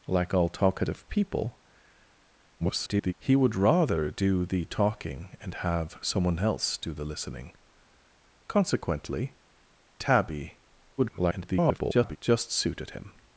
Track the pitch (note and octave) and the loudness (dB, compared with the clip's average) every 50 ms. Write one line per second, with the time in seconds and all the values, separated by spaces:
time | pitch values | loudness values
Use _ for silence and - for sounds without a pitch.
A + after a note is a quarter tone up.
0 | _ - F#2+ F2+ F2+ - - F#2 E2+ E2+ - - G2 F#2+ - - F#2 - - - | _ 2 2 2 2 4 4 4 4 2 2 2 2 2 4 2 -2 -2 -2 -6
1 | - - - - - - - - - A#2+ - _ _ _ _ _ _ _ _ _ | -10 -2 -2 -2 0 0 -2 -2 -2 -4 -6 _ _ _ _ _ _ _ _ _
2 | _ _ _ _ _ _ _ _ _ _ _ _ E2+ F2+ - - - - G2+ G2+ | _ _ _ _ _ _ _ _ _ _ _ _ -4 -2 -2 -4 -4 0 -2 0
3 | - F#2 F2+ _ - - C3 C3+ C3+ A#2 A2 F#2+ G2 G#2+ D3+ F#3 E3+ B2 F#2 D#2+ | 0 0 -4 _ 2 2 4 4 4 2 4 4 4 6 6 4 4 2 2 0
4 | D2+ D2+ - - G2 G2 F#2+ F2+ F2+ F2 F#2+ F#2 E2 - - - G2+ G#2+ A2 - | 0 -2 -2 0 0 2 2 2 0 0 -2 -2 -2 -4 0 0 0 0 0 -2
5 | - E2 C#2 C#2+ F#2 F#2+ - - - F#2 E2+ - - F2+ E2+ E2+ E2 D#2+ - - | -8 -8 -8 -8 -12 -14 -16 -12 -10 -10 -8 -4 -2 -2 0 -2 -2 -6 -10 -8
6 | - - - G2+ F2+ F2+ E2+ E2 G2 A2 E2+ - - - - - - E2+ D2 D2 | -8 -4 0 0 2 2 2 2 0 0 0 -2 -4 -6 -6 -6 -8 -8 -6 -6
7 | D2+ D2+ D2+ - - - B1+ B1 B1+ B1+ - _ _ _ _ _ _ _ _ _ | -6 -8 -6 -8 -8 -10 -10 -10 -12 -14 -18 _ _ _ _ _ _ _ _ _
8 | _ _ _ _ _ _ _ _ _ - - G#3 F#3+ - - - - - D#2+ D2 | _ _ _ _ _ _ _ _ _ -2 0 0 2 2 0 -2 0 -2 -2 -2
9 | - - C#2 D2+ A#2+ C3+ _ _ _ _ _ _ _ _ _ _ _ _ _ _ | -4 -6 -4 -4 -4 -6 _ _ _ _ _ _ _ _ _ _ _ _ _ _
10 | - - C3 A2 F#2+ - D#2+ D2 D2 E2 - _ _ _ _ _ _ _ _ - | 0 2 2 2 2 0 -6 -8 -8 -10 -14 _ _ _ _ _ _ _ _ -2
11 | B2+ A2 _ - F2+ F2 - F#2+ F2 - F#2+ F2+ F2 D3+ F#2+ - - - - A#2+ | -2 -2 _ 0 0 2 2 0 -4 -2 0 2 2 2 2 0 -2 2 2 2
12 | A#2+ - D2+ - - - A#2+ A#2 - - - - - E2+ D#2+ - - - - - | 2 2 -4 -4 2 2 2 2 0 -4 -4 -2 -2 -2 -4 -4 -10 -12 -12 -14
13 | F#2 G2 - - _ _ _ | -14 -14 -20 -20 _ _ _